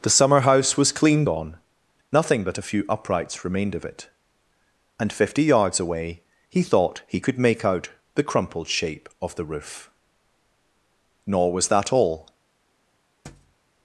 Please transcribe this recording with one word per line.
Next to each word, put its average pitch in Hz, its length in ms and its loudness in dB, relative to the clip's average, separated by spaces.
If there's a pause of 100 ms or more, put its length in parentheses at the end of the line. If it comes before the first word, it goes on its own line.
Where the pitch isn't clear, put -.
The 117 60 -2
summer 139 300 6
house 135 380 4
was 143 140 2
clean 151 340 2
gone, 80 360 -4 (540)
nothing 143 320 2
but 92 160 -4
a 101 80 -12
few 104 200 -2
uprights 90 560 -4
remained 95 300 -2
of 85 100 -8
it; - 260 -14 (920)
and 104 120 -2
fifty - 300 0
yards 117 380 2
away 85 420 -6 (280)
he 180 140 -2
thought 90 440 2
he 95 140 -4
could 131 180 -4
make 117 240 0
out 92 240 -2 (280)
the 147 80 0
crumpled 87 440 -4
shape 78 400 -6 (140)
of 90 140 -8
the 85 100 -6
roof. - 440 -12 (1400)
Nor 90 280 2
was 90 160 -4
that 101 240 0
all. 87 340 0 (1600)